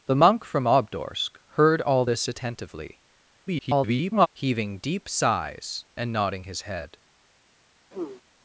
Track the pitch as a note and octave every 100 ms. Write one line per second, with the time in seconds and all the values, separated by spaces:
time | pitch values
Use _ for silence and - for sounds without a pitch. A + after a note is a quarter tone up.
0 | - C3+ E3+ A3+ - C#3+ A#2+ C3+ A2+ -
1 | - - - - _ - D#3 D#3+ - C3
2 | B2 A#2 - - A#2 A#2 F#2 D#2+ D#2 -
3 | _ _ _ _ - E3 - C#3+ A#2 B2
4 | F#3 G#3 E3+ - C3+ A2+ G#2 G2 C3 F#3+
5 | - - C3 G2 D2+ D2 - - - -
6 | A#2+ A2 G2+ F#2+ F#2+ F2+ - F2+ D2+ -
7 | _ _ _ _ _ _ _ _ _ G3
8 | D#3 B2+ _ _